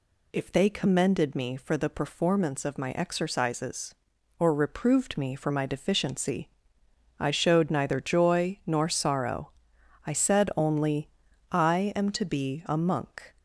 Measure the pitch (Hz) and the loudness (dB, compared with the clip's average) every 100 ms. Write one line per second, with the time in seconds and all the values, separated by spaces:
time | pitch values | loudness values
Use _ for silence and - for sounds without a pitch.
0 | _ _ _ - - 180 202 208 208 180 | _ _ _ -8 -2 2 2 2 2 4
1 | 185 185 143 135 123 131 - 156 151 - | 4 2 0 -2 -6 -8 -4 -2 -2 -4
2 | 147 - 170 202 165 135 143 143 131 - | -8 -2 0 0 -2 -4 -8 -6 -8 -6
3 | 180 - 156 - 123 120 123 - - _ | -6 -6 -4 -2 -2 -4 -8 -8 -14 _
4 | _ _ _ _ 170 147 147 - 240 262 | _ _ _ _ 0 2 -2 0 2 2
5 | - - 135 131 151 143 135 135 - 196 | 2 -6 -6 -4 -4 -2 -2 -4 -2 0
6 | 139 131 - 165 160 _ _ _ _ _ | -2 -4 -6 -6 -10 _ _ _ _ _
7 | _ _ 147 143 175 170 156 151 139 135 | _ _ -2 0 4 4 4 0 0 -2
8 | - 175 175 175 180 196 - 160 160 - | 0 2 4 4 0 -6 -2 -2 0 0
9 | 156 139 120 98 147 _ _ _ _ _ | -2 0 -2 -4 -8 _ _ _ _ _
10 | - 151 - 202 202 - 156 151 151 147 | -6 -2 2 4 2 2 2 2 0 0
11 | - _ _ _ _ 180 160 175 202 202 | -4 _ _ _ _ 2 2 2 0 -2
12 | 202 202 180 143 135 143 - 156 175 147 | -2 -2 -4 -2 -4 -6 -2 0 2 0
13 | - - - _ | -4 -16 -20 _